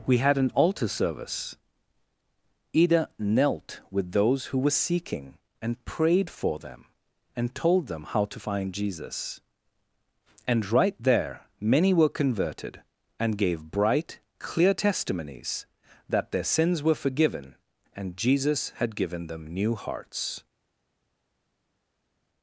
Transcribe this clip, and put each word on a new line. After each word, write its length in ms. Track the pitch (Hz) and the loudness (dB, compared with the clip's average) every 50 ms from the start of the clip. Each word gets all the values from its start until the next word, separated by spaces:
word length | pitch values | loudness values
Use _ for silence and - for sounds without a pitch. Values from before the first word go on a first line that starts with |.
| - | 4
We 120 | - 127 | 2 2
had 200 | 117 131 143 143 | 4 4 4 4
an 140 | 139 135 123 - | 4 2 2 4
altar 320 | 131 151 185 202 - 123 | 4 4 4 2 0 -2
service. 680 | 101 - - 95 85 78 58 58 - - - - - - _ _ _ _ _ _ _ _ _ _ _ _ _ _ _ _ _ _ _ _ _ _ _ - | -4 0 0 0 0 0 -4 -8 -8 -8 -10 -10 -12 -14 _ _ _ _ _ _ _ _ _ _ _ _ _ _ _ _ _ _ _ _ _ _ _ 4
Ida 340 | 151 170 156 170 165 156 - _ - | 4 6 6 6 2 2 -2 _ -4
knelt 640 | 107 101 107 123 143 147 101 76 _ - - - - _ | 0 2 4 4 4 4 2 -2 _ -14 -18 -18 -16 _
with 220 | 95 98 92 90 90 | -2 -2 -2 2 2
those 320 | 104 104 117 135 135 - | 4 4 4 2 0 -2
who 120 | - - | -2 -2
were 180 | 131 131 147 139 | 0 2 2 0
seeking 600 | - - - 175 175 - - 110 73 67 67 - _ _ _ _ _ | 0 0 0 -2 -2 -2 -4 -8 -8 -8 -12 -18 _ _ _ _ _
and 220 | 113 117 117 _ _ | -6 -6 -6 _ _
prayed 440 | - - - 160 165 175 190 190 - | -14 -2 0 2 2 4 2 0 -2
for 280 | - - - 90 76 | -6 -2 -2 -2 -2
them 280 | 76 - 69 62 58 - _ _ _ _ _ _ _ _ _ _ | -2 -8 -12 -14 -14 -20 _ _ _ _ _ _ _ _ _ _
and 180 | - 120 120 - | -4 -4 -2 -4
told 340 | - - 170 180 185 151 | 0 0 2 2 2 0
them 180 | 107 85 78 76 - | -2 -8 -8 -8 -2
how 160 | - 110 101 | 0 0 0
to 140 | - - | 0 -4
find 380 | 113 - 107 101 101 95 95 92 | -8 -6 -4 -2 -2 -2 -4 -4
Jesus; 680 | 101 104 101 90 80 71 64 - - - - - - _ _ _ _ _ _ _ _ _ _ _ _ _ _ _ _ _ _ _ - _ | -4 -4 -4 -4 -6 -10 -10 -10 -10 -10 -10 -12 -16 _ _ _ _ _ _ _ _ _ _ _ _ _ _ _ _ _ _ _ -12 _
and 240 | - 120 113 101 98 | 0 0 0 0 2
right 240 | 110 123 165 202 196 - | 4 4 4 2 -2 0
there 420 | 113 131 123 98 78 69 64 - - _ _ _ | 2 2 2 2 2 -2 -8 -14 -18 _ _ _
many 340 | 104 110 123 151 185 196 185 | 0 2 2 4 4 4 4
were 160 | 170 156 151 | 4 4 2
converted 720 | - - 143 135 117 101 90 78 73 - - - - - _ _ _ _ _ _ _ | 2 0 0 0 0 0 -2 -2 -2 -6 -10 -12 -12 -14 _ _ _ _ _ _ _
and 220 | _ 117 113 107 101 | _ -2 -2 0 0
gave 320 | 104 90 87 80 78 80 | 0 0 0 -2 -6 -6
bright, 480 | - 101 104 107 120 147 - - - - _ _ _ | 0 2 2 2 2 0 -2 -6 -16 -20 _ _ _
clear 360 | _ - - - 160 170 190 190 | _ -14 -6 0 2 2 2 2
testimonies 920 | - - 208 185 - - - 104 87 78 73 67 58 - - - - - _ _ _ _ _ - _ _ - | 2 0 0 0 -2 -4 -4 -4 -4 -4 -8 -10 -10 -8 -8 -8 -8 -10 _ _ _ _ _ -20 _ _ 0
that 200 | 113 104 - _ | 0 0 0 _
their 140 | - 92 87 | -4 -2 -2
sins 380 | - - - 160 175 180 156 | 0 0 2 2 2 0 2
were 180 | 143 160 156 - | 2 0 0 2
forgiven 560 | - 139 131 135 160 127 90 73 67 67 67 _ _ _ _ _ _ _ _ | 0 -2 2 2 2 2 2 -4 -10 -12 -20 _ _ _ _ _ _ _ _
and 220 | 104 98 92 90 92 | -8 -6 -6 -6 -2
Jesus 560 | 113 123 135 139 135 147 151 - - - - | 2 2 2 4 2 0 -2 -2 -4 -10 -4
had 200 | - 120 117 110 | -4 -4 -4 0
given 320 | - 95 82 87 85 87 80 | -2 -2 -2 -2 -6 -6 -6
them 200 | 82 80 80 78 | -8 -10 -8 -6
new 260 | 85 92 101 113 117 | -4 -2 0 0 0
hearts. 680 | 104 - - 65 57 - _ - - - - - - _ _ _ _ _ _ _ _ _ _ _ _ _ _ _ _ _ _ _ _ _ _ _ _ _ _ _ _ _ _ _ _ _ _ _ _ _ _ _ _ | -2 -4 -8 -8 -8 -10 _ -10 -10 -8 -8 -10 -12 _ _ _ _ _ _ _ _ _ _ _ _ _ _ _ _ _ _ _ _ _ _ _ _ _ _ _ _ _ _ _ _ _ _ _ _ _ _ _ _